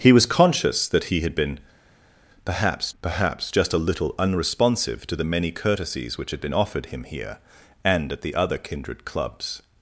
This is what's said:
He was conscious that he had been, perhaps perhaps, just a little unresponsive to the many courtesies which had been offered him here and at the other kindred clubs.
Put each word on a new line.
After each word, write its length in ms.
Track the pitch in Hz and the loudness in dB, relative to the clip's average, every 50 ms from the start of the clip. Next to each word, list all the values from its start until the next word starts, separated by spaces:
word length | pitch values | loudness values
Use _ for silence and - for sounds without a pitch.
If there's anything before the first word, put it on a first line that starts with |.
He 120 | - 127 123 | 10 10 10
was 120 | 120 117 | 10 6
conscious 600 | - - - 175 180 - - - 71 - - - | 4 6 6 6 6 6 2 0 0 0 -2 -4
that 180 | - - 82 - | 0 0 0 0
he 160 | - 92 82 | 2 -2 0
had 140 | 80 82 - | 0 -2 0
been, 240 | 80 73 71 67 - - - _ _ _ _ _ _ _ _ _ _ _ _ _ - _ | -2 -2 -2 -4 -8 -12 -20 _ _ _ _ _ _ _ _ _ _ _ _ _ -10 _
perhaps 480 | - 92 - 110 92 73 - - - - _ | -6 -4 0 0 0 0 -2 -8 -10 -10 _
perhaps, 520 | - - 82 85 98 82 - - - - | -6 -4 -2 0 0 0 0 -4 -10 0
just 220 | - 101 85 - - | 2 2 2 2 0
a 40 | |
little 380 | 85 82 90 85 - 85 71 - | 0 0 0 0 0 -2 -4 0
unresponsive 880 | - 92 95 92 87 82 - - - 117 123 120 110 - - 58 - - | 0 0 0 0 0 -2 -4 0 2 2 2 2 0 -2 -6 -6 -8 -6
to 100 | - 87 | -8 -4
the 80 | 80 78 | -4 -2
many 260 | 80 85 85 85 82 | -2 0 0 -2 -2
courtesies 680 | 82 - - 107 104 95 87 - - - 60 57 - | -6 -2 -2 0 0 0 -4 -6 -6 -8 -8 -8 -8
which 140 | - 71 - | -8 -6 -8
had 100 | - - | -8 -6
been 140 | - 73 69 | -6 -2 0
offered 340 | 90 101 - - 71 - | 0 0 0 -2 -8 -6
him 180 | - - 64 62 | -6 -12 -12 -10
here 340 | - 78 67 52 50 110 - _ - - - - - _ _ _ | -10 -10 -10 -8 -10 -12 -14 _ -20 -20 -20 -20 -20 _ _ _
and 280 | 95 92 87 73 67 | 2 2 2 0 -4
at 100 | - - | -6 -4
the 140 | - 80 - | -6 -4 0
other 240 | 82 90 - 78 73 | 0 0 0 -2 -6
kindred 440 | - - 78 71 71 - - - - | -6 -8 -10 -8 -8 -10 -12 -12 -12
clubs. 600 | - - 80 67 - - - - - - - _ _ _ _ | -6 -4 -4 -4 -4 -6 -10 -12 -12 -12 -14 _ _ _ _